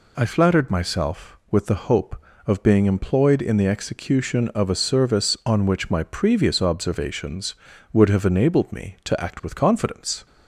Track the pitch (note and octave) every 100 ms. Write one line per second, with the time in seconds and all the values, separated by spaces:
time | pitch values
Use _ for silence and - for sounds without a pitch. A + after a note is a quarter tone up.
0 | _ - A#2+ - E3+ E3+ C3+ F#2 F2 G2
1 | D2+ D#2+ - - _ G#2 - G2 - A#2+
2 | - - - _ - G2 A2 G2+ G2+ F#2+
3 | - C3 C#3+ C#3+ - G#2+ G2 G#2 - -
4 | - C3+ - B2 A#2 G#2+ F#2+ F#2 - C3
5 | B2+ G#2 - - - G#2+ G2 F#2 - E2+
6 | D#2+ - G#3 A#3+ A2+ - F#2 E2 - E2
7 | D2 - D2 E2+ - - - - _ A2
8 | G2+ G2+ F#2+ F2+ C#3 F3 - - F#2 -
9 | - - E2+ - E2+ - D#3 A3+ - -
10 | - - - _